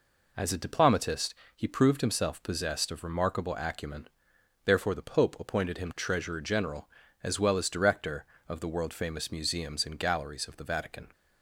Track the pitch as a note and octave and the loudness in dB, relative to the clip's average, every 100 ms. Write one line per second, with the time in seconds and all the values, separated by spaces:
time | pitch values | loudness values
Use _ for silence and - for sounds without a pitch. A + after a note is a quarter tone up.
0 | _ _ _ - F#2+ F#2 - - D#3 F#2+ | _ _ _ -6 -4 -2 -4 4 6 6
1 | - D#2 - - - _ - - C3+ C#3 | 0 -4 -4 -8 -20 _ -6 4 4 4
2 | A#2+ - F2 - - E2 E2 D2+ - D#2+ | 0 0 -2 -2 -6 -2 -2 -2 -4 -4
3 | E2+ E2+ F#2 - F2 E2 E2 - D2 D2 | -4 0 2 0 -4 -4 -4 -4 -8 -10
4 | - _ _ _ _ _ - G2 - F2+ | -14 _ _ _ _ _ 4 4 4 -2
5 | - - A#2+ - - G#2 F2+ F2 E2+ - | 0 4 4 2 -2 0 0 -2 -6 -6
6 | - F2+ E2 E2 D2+ G#2+ F2 D2 - - | -2 -2 -2 -6 0 0 0 -4 -12 -20
7 | - _ F#2 F2+ G2+ F#2+ - E2+ G2+ - | -20 _ -4 2 4 4 0 4 4 4
8 | D#2+ D2 - - - E2 E2+ E2+ D#2+ - | -4 -8 -10 -20 -10 -6 -4 -2 -4 -2
9 | E2+ D#2 - E2 D#2 F2 D2+ D2+ - - | -4 -4 -6 -4 -2 -2 -4 -4 -6 -2
10 | F2 E2+ C#2+ C#2+ - - - E2 - - | 0 0 -2 -8 -10 -10 -4 -4 -4 -14
11 | - _ _ _ | -16 _ _ _